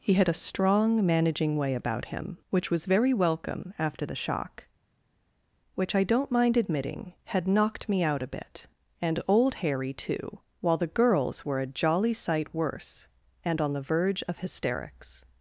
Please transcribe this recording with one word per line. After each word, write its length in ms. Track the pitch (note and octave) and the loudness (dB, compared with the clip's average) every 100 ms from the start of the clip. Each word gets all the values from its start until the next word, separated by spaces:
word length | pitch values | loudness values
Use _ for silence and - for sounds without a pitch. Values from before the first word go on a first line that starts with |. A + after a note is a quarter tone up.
He 100 | - | 4
had 140 | F#3+ F3+ | 4 4
a 60 | |
strong, 720 | E3 - - F#3+ G3+ A3 A3+ | 2 -4 0 2 4 4 2
managing 520 | F#3 E3 E3 D#3 D#3 D3+ | 4 4 2 2 0 0
way 180 | C#3 | 0
about 300 | B2+ B2 A2+ | -2 -2 -4
him 340 | - - - E3+ _ | -4 -6 -6 -10 _
which 220 | F3+ - | -2 0
was 160 | E3+ F#3 | -2 2
very 260 | F#3+ C4 | 2 4
welcome 640 | A#3+ F3 D#3+ - - E3+ - | 2 0 0 -4 -8 -8 -4
after 260 | D#3 - | -4 -2
the 120 | D3 | -6
shock, 500 | C#3 - - - - - _ _ _ _ _ _ _ _ _ _ | -4 -4 -4 -6 -12 -20 _ _ _ _ _ _ _ _ _ _
which 180 | - F#3 | -4 0
I 120 | G3 | 0
don't 260 | F#3+ A#3+ C#4 | 2 2 2
mind 240 | A#3+ A#3+ | 2 2
admitting 580 | A#3 G#3 D3+ - - - - | 2 0 -2 -2 -8 -12 -16
had 240 | - F#3+ F3 | -4 -2 2
knocked 400 | G3+ G#3+ - - | 2 2 -2 -2
me 140 | G3 | 0
out 180 | D#3+ C#3+ | 0 0
a 60 | B2+ | -4
bit, 380 | - - - - _ _ _ | -8 -10 -16 -18 _ _ _
and 220 | E3 D#3+ - | -2 -2 2
old 280 | G#3 C4 - | 4 4 0
Harry, 380 | E3 C3+ C3 | -2 -2 -4
too, 460 | C3+ - C#3 - - _ _ | -4 -4 -4 -6 -14 _ _
while 180 | F3 E3 | 0 2
the 100 | E3 | 0
girls 580 | - A#3+ F3 B2+ - D3+ | 4 4 4 2 -4 -4
were 140 | C3+ | -2
a 80 | C3+ | -2
jolly 460 | - D#3+ E3+ A3+ | 0 2 2 0
sight 380 | A3+ - D#3+ D3+ | -2 -2 -2 -2
worse, 560 | D#3+ D#3+ - - - - _ _ _ E3+ | -2 -4 -4 -10 -12 -16 _ _ _ -4
and 160 | D#3+ | 0
on 120 | D3 | 0
the 80 | C#3+ | -2
verge 420 | C#3 D#3+ F#3 G3 | 0 0 0 -2
of 160 | - E3+ | -6 -6
hysterics. 840 | - - B2+ B2 - - - - - _ | -6 -4 -2 -4 -8 -14 -18 -18 -20 _